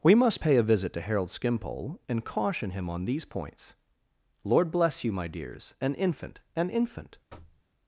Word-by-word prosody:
We 175 +6 +10
must 235 -2 +5
pay 150 -4 +5
a 120 - +7
visit 110 -5 +2
to 85 - -4
Harold 100 -2 -1
Skimpole 120 - -3
and 115 -2 -1
caution 155 - -2
him 90 -1 -5
on 85 +1 -4
these 140 - -2
points. - - -9 0.7
Lord 160 - +4
bless 170 -6 +2
you, 115 - +1
my 90 -3 -3
dears, 80 - -10
an 135 +1 0
infant, 185 -4 -2
an 170 +1 0
infant!" 235 +4 -3
125 Hz, 175 wpm, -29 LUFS, -, 0.7 s, We